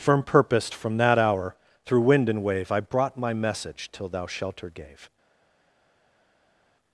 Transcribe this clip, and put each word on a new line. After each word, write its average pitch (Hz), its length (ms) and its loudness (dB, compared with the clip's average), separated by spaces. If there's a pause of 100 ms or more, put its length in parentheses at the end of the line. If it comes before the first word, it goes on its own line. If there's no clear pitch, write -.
Firm 143 220 4
purposed 127 500 2
from 110 240 -4
that 120 220 4
hour, 98 340 0 (320)
through 123 160 2
wind 131 260 4
and 110 140 -2
wave, 95 300 -2
I 104 80 0
brought 131 400 -4
my 120 160 -4
message 107 560 -6
till 98 180 -12
thou 90 160 -6
shelter 90 460 -10
gave. 73 400 -20 (1800)